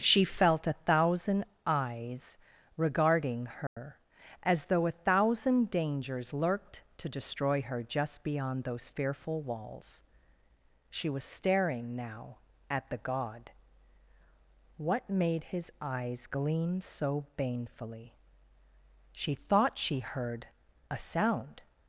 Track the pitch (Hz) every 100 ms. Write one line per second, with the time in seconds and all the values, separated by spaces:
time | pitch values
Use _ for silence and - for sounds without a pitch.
0 | - 202 185 - 180 160 - - - 156
1 | 165 180 - 196 - _ - 147 127 117
2 | 117 123 - - - - _ - 156 151
3 | 156 165 143 120 120 - 143 - 139 -
4 | _ _ - - - 175 - 175 170 -
5 | - - 220 233 262 254 226 180 156 143
6 | 131 127 120 143 165 202 - - _ -
7 | 147 139 - - 139 143 123 123 113 147
8 | 147 - 151 147 131 131 127 120 - -
9 | 135 139 - 160 139 113 113 - - -
10 | _ - _ _ _ _ _ _ _ -
11 | 160 135 - - 190 190 180 120 120 123
12 | 117 110 127 120 _ _ _ 139 - 123
13 | - 131 117 117 117 - _ - - -
14 | _ - - _ _ _ _ - 151 233
15 | - 196 170 165 - 180 165 - 147 127
16 | 123 123 - 139 143 160 165 185 - -
17 | 143 143 143 - 131 123 120 - 113 113
18 | 117 _ _ - _ _ _ - - -
19 | - - - 139 - 202 233 - - 135
20 | 120 139 120 117 - _ _ _ _ 131
21 | - 165 220 160 139 - _ _